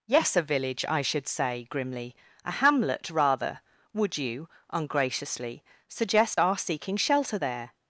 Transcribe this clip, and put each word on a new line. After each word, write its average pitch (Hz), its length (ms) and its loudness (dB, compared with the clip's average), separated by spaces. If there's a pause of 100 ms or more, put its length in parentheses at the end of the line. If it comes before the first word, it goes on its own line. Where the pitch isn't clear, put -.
"Yes 285 280 4
a 180 60 6
village, 135 460 -2
I 151 140 0
should 139 260 -2
say," 123 420 -2
grimly. 127 460 -6 (280)
"A - 80 -6
hamlet 269 580 2
rather. 147 520 0 (320)
Would 208 240 0
you," 135 300 -4 (220)
ungraciously, 139 920 -2 (240)
"suggest 214 540 2
our 185 180 4
seeking 185 400 -4
shelter 277 420 0
there?" 123 340 -4 (200)